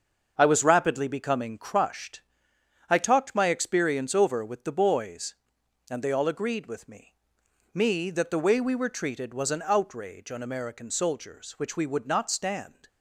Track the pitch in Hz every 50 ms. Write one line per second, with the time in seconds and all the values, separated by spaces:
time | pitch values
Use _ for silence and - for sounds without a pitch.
0 | _ _ _ _ _ _ _ - 143 147 151 127 135 151 165 180 175 170 127 131
1 | 143 131 131 135 - 143 139 123 120 113 110 107 - - - 202 170 - - -
2 | - - - - _ _ _ _ _ _ _ _ _ _ _ _ _ _ 175 175
3 | - 214 247 269 262 - _ 208 196 180 165 - - - - 180 175 165 143 135
4 | 131 131 - 196 202 165 135 117 110 107 120 120 _ 160 143 165 196 202 170 123
5 | 110 98 85 85 - - - _ _ _ _ _ _ _ _ _ _ - 123 123
6 | 117 139 139 135 147 160 160 - 202 233 233 214 151 117 113 - - - 107 -
7 | - _ _ _ _ _ _ _ _ _ _ _ _ _ _ 165 220 233 196 165
8 | 170 190 170 165 175 - 175 160 151 190 220 254 247 254 254 240 254 240 - -
9 | 170 147 120 117 127 117 120 127 139 139 151 160 165 185 202 208 190 202 - 117
10 | 104 92 85 - 101 - 131 120 123 123 131 131 123 117 113 - 120 110 - -
11 | 180 170 147 123 - 101 80 - - - - _ 147 - - 170 160 139 135 147
12 | 113 127 160 190 226 - - - - 190 202 175 104 - _ _ - _ _ _